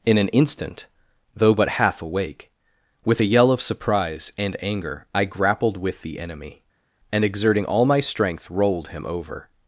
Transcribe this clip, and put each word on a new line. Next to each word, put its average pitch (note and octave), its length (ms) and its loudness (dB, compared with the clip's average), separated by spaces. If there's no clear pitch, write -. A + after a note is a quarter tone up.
In A2 140 4
an G2+ 120 2
instant, - 580 0
though A2 180 6
but G2+ 240 2
half G2+ 240 0
awake, E2 480 -6
with A2+ 160 2
a A2 60 4
yell A#2+ 260 4
of B2+ 80 0
surprise F#2 760 -4
and G2+ 240 -4
anger F#2 520 -6
I G2 120 2
grappled G2 500 0
with F#2 240 -6
the D#2+ 200 -10
enemy, D#2 420 -12
and G#2+ 140 2
exerting G2+ 400 2
all A#2 220 2
my C#3 140 4
strength F2+ 500 -4
rolled F#2 380 0
him F2+ 180 -10
over. E2+ 420 -8